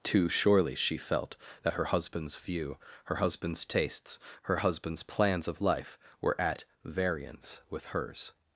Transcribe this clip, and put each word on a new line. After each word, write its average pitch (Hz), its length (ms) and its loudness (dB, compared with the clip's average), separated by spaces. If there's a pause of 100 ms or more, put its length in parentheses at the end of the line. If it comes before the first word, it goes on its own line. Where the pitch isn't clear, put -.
Too 90 260 4
surely 90 460 6
she - 220 -2
felt - 380 -4 (280)
that 82 100 2
her 82 120 0
husband's 85 500 -2
view, 78 420 -4 (280)
her 78 100 0
husband's 87 500 0
tastes, - 540 -2 (240)
her 90 140 2
husband's 82 460 0
plans 95 440 2
of 85 140 -4
life 82 360 0 (240)
were - 180 0
at 85 260 -2 (180)
variance 80 880 -4
with - 180 -8
hers. - 440 -6 (240)